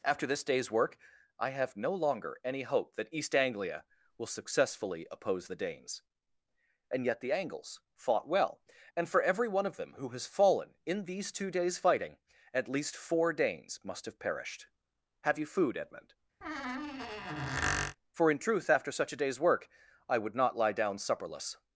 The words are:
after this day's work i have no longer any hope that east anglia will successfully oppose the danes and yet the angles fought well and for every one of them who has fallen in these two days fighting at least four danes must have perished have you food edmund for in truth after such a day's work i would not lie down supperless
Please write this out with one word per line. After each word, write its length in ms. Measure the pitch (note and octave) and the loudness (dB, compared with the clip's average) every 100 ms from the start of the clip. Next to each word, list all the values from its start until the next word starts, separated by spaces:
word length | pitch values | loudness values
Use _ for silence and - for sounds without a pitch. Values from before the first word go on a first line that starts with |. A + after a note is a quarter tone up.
after 220 | C#3 C#3+ | 0 0
this 180 | C3+ D3 | 0 -2
day's 280 | - C3 A2+ | 0 0 2
work 260 | A2 B2 - - - _ - | 2 2 -2 -20 -20 _ -6
i 120 | C3 | -6
have 260 | C3+ C3 G2+ | -2 -4 -2
no 160 | B2+ | -4
longer 460 | F#3+ D3+ A#2+ E2 - | 0 0 0 -4 -6
any 200 | B2+ C3+ | -6 -6
hope 320 | B2 C3 - | 0 0 0
that 140 | - A2 | -6 -6
east 240 | D#3 C#3+ | -6 0
anglia 500 | C#3 C3 G#2 F#2 D2+ _ _ _ - | 2 2 0 -4 -6 _ _ _ -10
will 100 | A#2 | -8
successfully 800 | - - - B2+ - G2+ E2 E2 | -8 -2 2 2 0 -4 -4 -8
oppose 380 | E2 G#2+ F#2 F2 | -8 -2 -4 -4
the 80 | |
danes 460 | F2 F#2 C#2 B1 - _ _ _ _ _ _ _ _ _ | -6 -6 -6 -14 -16 _ _ _ _ _ _ _ _ _
and 140 | C3 | 0
yet 160 | B2 A2+ | 0 0
the 100 | B2 | -2
angles 500 | D#3+ E3 D#2+ - - _ | -2 -2 -8 -12 -18 _
fought 320 | _ - G#2+ C3 | _ 2 2 2
well 340 | F#3 C3+ - _ - - | 2 2 -2 _ -20 -8
and 120 | - E3+ | -4 2
for 140 | F3+ | 2
every 260 | E3 F#3 A#3+ | 2 2 2
one 180 | G3 | 2
of 120 | G3 - | 0 -4
them 160 | D2 - | -10 -8
who 120 | C3 | -8
has 180 | A#2+ - | -8 -8
fallen 480 | - G3 B2+ - _ | 4 6 6 0 _
in 180 | - G3+ | -4 -4
these 280 | F3+ F#3 F#3+ | -4 -6 -8
two 200 | - G3 | -6 -4
days 260 | F3 F3 F3 | 0 0 4
fighting 400 | F3+ C3+ D#2 D2 _ _ _ | 4 4 0 -10 _ _ _
at 160 | B2+ A#2 | -4 0
least 260 | C3+ D3 | -2 -4
four 360 | - - E3 E3 | -10 -2 2 2
danes 480 | D3+ C3 D#2+ - - | 2 0 0 -12 -12
must 220 | G2 F2 | -10 -8
have 120 | - - | -10 -6
perished 520 | G2+ C#2 - - - _ _ _ _ _ | -4 -4 -8 -14 -18 _ _ _ _ _
have 160 | D3+ D3+ | -2 -2
you 80 | |
food 320 | D3+ - D3 E2 | -2 2 2 0
edmund 380 | D2 - _ _ _ _ E4+ D4+ C4 C4 D4 C4+ A#3+ G#3+ F#3 D3+ C#3 C3+ - G1+ - - _ | -8 -12 _ _ _ _ -10 -8 -8 -8 -8 -10 -10 -10 -8 -6 -4 0 2 2 -2 -6 _
for 180 | - D#3+ | 4 4
in 80 | C#3+ | 4
truth 320 | - G#3 - | 2 0 4
after 200 | C#3+ - | 4 4
such 220 | C3 D3 | -2 -2
a 80 | C#3 | 0
day's 200 | C#3 B2 | -2 4
work 280 | E3+ C3 - _ - _ - | 4 4 0 _ -20 _ -2
i 100 | B2 | 0
would 160 | G#2+ | 0
not 220 | A2 B2+ A2+ | 2 2 4
lie 160 | A2 | 2
down 240 | G2+ G#2+ G2 | 4 0 0
supperless 600 | - - E2+ D2+ - - _ | -2 -2 -2 -8 -10 -12 _